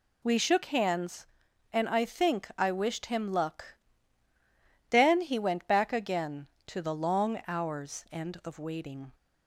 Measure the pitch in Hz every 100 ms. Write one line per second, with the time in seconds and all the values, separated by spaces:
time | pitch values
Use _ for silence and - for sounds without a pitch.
0 | _ _ 233 233 - 359 - 277 196 175
1 | 175 - - _ _ _ _ 226 226 226
2 | 240 - 349 220 - - 190 185 214 -
3 | - 233 208 190 156 - - - _ _
4 | _ _ _ _ _ _ _ _ _ 240
5 | 285 349 339 240 202 175 - 202 214 240
6 | 202 180 156 143 143 _ - 185 160 156
7 | 160 190 220 226 - 175 165 147 143 -
8 | - 165 165 180 165 160 156 160 151 135
9 | 135 - _ _